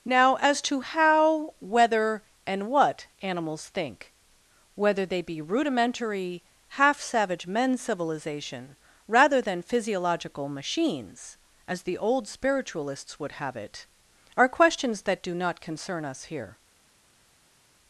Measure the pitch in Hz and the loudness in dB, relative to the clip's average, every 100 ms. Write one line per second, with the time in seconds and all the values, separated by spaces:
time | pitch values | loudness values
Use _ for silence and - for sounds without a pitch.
0 | 240 254 262 262 277 285 - 277 - 320 | 2 6 6 6 2 2 -2 -4 -4 2
1 | 311 311 311 311 302 _ 180 226 233 226 | 6 6 4 2 -4 _ -2 4 4 4
2 | 220 214 _ _ - 196 208 277 185 - | 0 -2 _ _ -6 -4 0 4 4 2
3 | - _ 190 175 160 160 - 196 151 92 | -16 _ -4 -4 -4 -8 -8 -6 -6 -10
4 | - _ _ _ _ _ _ - 208 196 | -20 _ _ _ _ _ _ 0 0 2
5 | 185 180 170 160 156 226 302 254 240 247 | -2 -4 -4 -8 -2 -2 0 2 0 -2
6 | 233 196 185 175 _ _ _ - 285 285 | -6 -4 -6 -8 _ _ _ 2 2 2
7 | - 233 196 175 175 208 262 254 - 190 | -2 0 0 -2 -4 0 0 0 -2 -4
8 | 165 156 156 147 - 127 131 - _ _ | -2 -4 -6 -8 -8 -12 -14 -20 _ _
9 | - 233 285 269 220 175 - 240 220 196 | 2 6 6 4 0 -4 -2 -2 0 -2
10 | 175 170 165 - 139 139 - - 330 151 | 0 -2 -4 -8 -8 -8 -6 0 0 -2
11 | 92 - - - _ _ - 180 - 175 | -10 -18 -20 -20 _ _ -10 -6 -4 -2
12 | 208 262 202 - 269 277 247 170 143 139 | 0 0 -2 -4 -2 -2 -4 -8 -6 -8
13 | - - 143 - 139 120 101 - - _ | -12 -10 -10 -6 -8 -8 -12 -16 -20 _
14 | _ _ _ - 254 - 330 - 254 208 | _ _ _ 2 2 6 4 6 -4 -2
15 | - 185 185 175 180 165 - 160 - 170 | -2 -2 -4 -2 -2 -4 -10 -10 -6 -6
16 | 151 131 - 156 98 107 _ _ _ _ | -6 -10 -10 -10 -10 -16 _ _ _ _
17 | _ _ _ _ _ _ _ _ | _ _ _ _ _ _ _ _